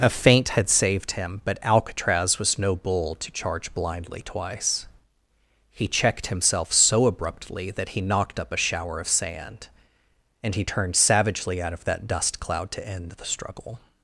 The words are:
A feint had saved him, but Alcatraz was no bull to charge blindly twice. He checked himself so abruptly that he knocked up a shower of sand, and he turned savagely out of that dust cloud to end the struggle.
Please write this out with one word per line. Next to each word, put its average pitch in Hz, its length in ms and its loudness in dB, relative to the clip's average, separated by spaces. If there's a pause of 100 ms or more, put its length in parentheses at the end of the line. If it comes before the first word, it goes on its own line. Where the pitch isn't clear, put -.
A 127 60 6
feint 127 400 6
had - 180 2
saved 98 440 2
him, 95 340 -6
but 98 160 -2
Alcatraz 95 760 2
was - 180 0
no 98 180 2
bull 87 420 -2
to - 140 -10
charge - 440 -6
blindly 87 480 -6
twice. - 640 -4 (880)
He 107 120 -2
checked - 400 0
himself 90 460 0
so 117 320 4
abruptly 92 640 -4
that 95 200 -6
he - 120 -4
knocked 98 380 0
up 85 120 -6
a - 60 -4
shower 85 420 -2
of 82 80 -6
sand, 87 640 -4 (720)
and 107 140 -2
he 101 80 0
turned 92 320 -2
savagely 101 680 2
out 85 120 -4
of - 100 -12
that 90 240 -2
dust - 320 -2
cloud 87 320 -4
to 104 160 -8
end 90 240 -8
the - 140 -16
struggle. - 540 -8 (240)